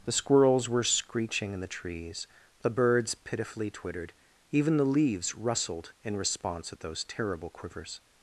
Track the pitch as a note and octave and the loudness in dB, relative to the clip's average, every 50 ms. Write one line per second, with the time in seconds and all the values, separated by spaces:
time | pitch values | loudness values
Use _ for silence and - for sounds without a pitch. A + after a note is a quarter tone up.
0 | - - A#2 - - - C#3 C#3 C3+ C3 C3 C3 B2 B2 A#2 A#2+ A#2 - - - | -4 -2 -2 -2 4 6 8 8 10 8 6 4 2 0 0 0 2 2 0 0
1 | - - - A#2+ A2+ A2+ - - G#2+ G2 G2+ F#2 F#2 F2+ - - - F2+ F2 E2 | 0 -4 -4 -4 -4 -2 -4 -4 -4 -4 -6 -8 -8 -8 -10 -10 -8 -8 -8 -8
2 | E2+ E2 E2+ - - _ - - - _ _ _ - B2+ A2+ C3 B2 A#2+ A#2+ A#2+ | -10 -10 -10 -12 -14 _ -18 -20 -20 _ _ _ -4 -2 2 4 4 6 6 4
3 | A#2 - - - _ - - A#2 G#2+ - - A2+ G#2+ G#2 - - - F2+ E2+ F2+ | 2 0 -6 -8 _ 0 0 0 0 0 -6 -6 -6 -6 -6 -8 -10 -8 -8 -8
4 | E2+ E2+ - _ _ _ _ _ _ _ - D3 D3 D#3 D#3+ D3 C#3 C3+ C3+ D3 | -10 -10 -14 _ _ _ _ _ _ _ 2 2 4 4 2 4 2 4 4 4
5 | D#3 C3+ G#2 F2+ - - - G#2 G#2+ A#2+ A#2 - - - F2 E2 E2 - - _ | 4 4 2 -2 -4 -6 -6 -4 -4 -2 -2 -2 -2 -4 -6 -8 -8 -14 -20 _
6 | _ A2+ G#2 G2+ F#2+ - - - - F#2+ E2+ E2+ - - - - - E2 D#2+ - | _ -6 -4 -2 -2 -2 -4 -2 -4 -6 -6 -6 -10 -12 -14 -10 -10 -10 -8 -8
7 | - - - - A#2 G#2 F#2 D#2+ E2+ D#2+ - - - F2 - D#2+ D#2 - - - | -10 -10 -6 -4 -4 -4 -4 -6 -8 -12 -12 -12 -14 -12 -12 -12 -12 -12 -16 -16
8 | _ _ _ _ | _ _ _ _